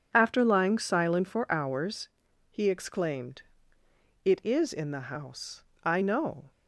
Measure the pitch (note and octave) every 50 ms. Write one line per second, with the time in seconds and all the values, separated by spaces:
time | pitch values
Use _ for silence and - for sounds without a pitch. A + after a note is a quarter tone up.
0 | _ _ - A#3 A3+ A3 - B3+ A#3+ A3+ G#3 F#3+ F#3 F#3+ A3 A3+ - - G3 F3
1 | E3+ E3+ E3+ F3+ F#3 F3+ - A3 A#3+ - E3 D#3 C#3+ C3+ C3 C3 D#3 G3+ A3 -
2 | - _ _ _ _ _ _ _ _ _ _ - G#3 G3 F#3 F#3 - - - G3+
3 | F3 D#3+ C#3+ C3 A#2+ B2+ C3+ - - _ _ _ _ _ _ _ _ _ _ _
4 | _ _ _ _ _ F#3+ F#3 - - A3 B3 D#4 E4+ - - E3+ D#3 D3 C#3+ C#3
5 | B2+ B2 C#3+ D3 D3 B2+ B2+ - - - - - _ _ _ _ _ E3 E3+ F#3
6 | G3 G3 G#3 C#4 D#4+ F3+ - - C3+ C#3 _ _ _